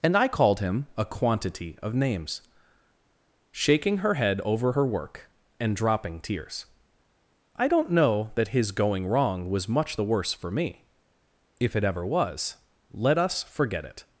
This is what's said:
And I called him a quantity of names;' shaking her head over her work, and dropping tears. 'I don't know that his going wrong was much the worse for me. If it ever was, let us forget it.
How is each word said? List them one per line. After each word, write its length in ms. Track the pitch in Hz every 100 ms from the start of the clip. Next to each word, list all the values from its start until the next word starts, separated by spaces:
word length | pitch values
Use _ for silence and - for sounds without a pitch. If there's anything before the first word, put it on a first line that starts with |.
And 140 | 165 196
I 100 | 262
called 320 | - 117 98
him 280 | 95 104 143 -
a 80 |
quantity 720 | 107 - 120 110 95 - 85 -
of 140 | 107
names;' 480 | 123 135 98 76 - _ _ _ _ _ _ _ _ _ _ _
shaking 440 | - - 151 202 202
her 160 | 208
head 260 | 160 104 98
over 280 | 104 113 123
her 160 | 135 135
work, 440 | 98 76 - - _ _ _
and 160 | 113
dropping 460 | 101 110 107 90 82
tears. 460 | - 92 - - - _ _ _ _ _ _ _ _ -
'I 120 | 151
don't 220 | 339 -
know 400 | 170 139 104 110 -
that 180 | 107
his 160 | 131 104
going 340 | 98 104 95
wrong 440 | 92 123 127 92 90
was 180 | 95 92
much 300 | 127 156
the 100 | -
worse 300 | 104 110 90
for 160 | - 87
me. 400 | 110 101 - _ _ _ _ _ _ _ _
If 160 | 120
it 100 | 110
ever 200 | 101 87
was, 520 | 90 170 101 76 - - _ _ _
let 240 | - 123 160
us 260 | 180 -
forget 440 | - - 139 82 71
it. 180 | - - _